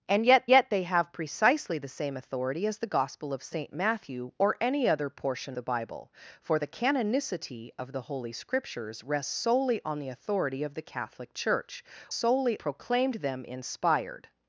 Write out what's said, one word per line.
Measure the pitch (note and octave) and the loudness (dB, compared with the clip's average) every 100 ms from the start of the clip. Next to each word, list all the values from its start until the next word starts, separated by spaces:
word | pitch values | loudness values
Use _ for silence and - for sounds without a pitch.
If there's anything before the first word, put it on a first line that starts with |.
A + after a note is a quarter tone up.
| - | 2
And | G#3 | 4
yet | A3+ B3+ - | 8 6 10
yet | C4 B3+ | 6 8
they | G3 | -2
have | F3 F3+ E3 | 2 2 2
precisely | - D#3 - A3 D4 - D#3+ | -4 -8 4 4 4 -2 -4
the | C3+ | -4
same | - C#3+ C3+ | -4 -4 -4
authority | - B2+ B2+ D3 | -6 -2 -2 0
as | G#3 G#3 | -2 -4
the | G#3+ | -2
Gospel | D3 C3+ - D3 | 0 0 -4 -6
of | C3+ | -6
Saint | - D#3+ C#3+ | -4 -6 -6
Matthew | D3 G3+ A3+ - B2 B2 _ | -2 -2 -2 -6 -8 -8 _
or | G3+ - | 2 2
any | B3 C#4+ A#3 | 0 2 2
other | D3+ C#3+ | 2 0
portion | - C#3 B2+ - | -2 -4 -2 -6
the | B2 | -8
Bible, | A#2+ B2 A2+ D2 - - - - | -2 -4 -4 -10 -14 -20 -20 -18
for | - D#3 | -2 0
the | C#3+ | 0
canonicity | - B3 C#4+ G#3 B3+ - E3 - A#2 A#2 - | -2 0 2 2 0 -2 -6 -8 -12 -12 -10
of | B2+ | -8
the | C3 | -8
Holy | B2+ C3+ A#2+ | -6 -6 -6
Scriptures | - - C4 - - A2 A2+ | -8 -2 -4 -2 -8 -8 -10
rests | B2 D3 C3 | -4 -4 -2
solely | - A#3 B3+ C4 A3+ | -4 0 2 2 -2
on | D#3+ D3 | -2 -4
the | C3+ | -6
authority | B2 - G3+ C#3+ C3+ | -8 -2 0 0 -2
of | D3 | -4
the | C#3+ | -6
Catholic | - B2+ A2+ - B2 | -8 -6 -6 -10 -12
Church, | - A3 D3+ - - - - - | -6 -2 -2 -2 -16 -16 -20 -12
solely | - A#3 C4 C4 A3 | -2 2 2 2 0
proclaimed | D#3 - - B3 C4 | -4 -6 -2 0 0
them | A3 C#3+ C3 | 0 -4 -4
inspired. | - B2+ B2+ - F3 D3 F#2 B1 - _ | -8 -10 -10 -2 2 2 0 -12 -16 _